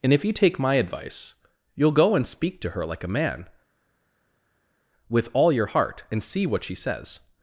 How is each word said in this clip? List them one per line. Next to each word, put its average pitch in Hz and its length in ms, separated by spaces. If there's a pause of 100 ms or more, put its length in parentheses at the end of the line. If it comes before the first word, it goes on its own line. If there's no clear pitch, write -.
And 131 100
if 143 120
you 214 80
take 185 240
my 135 180
advice, - 600 (400)
you'll 151 160
go 165 240
and 127 100
speak - 360
to 82 100
her 85 140
like 82 180
a 90 80
man, 104 360 (1600)
with 113 240
all 156 180
your 113 160
heart, - 460
and 110 120
see 196 240
what 104 160
she - 120
says. - 460 (220)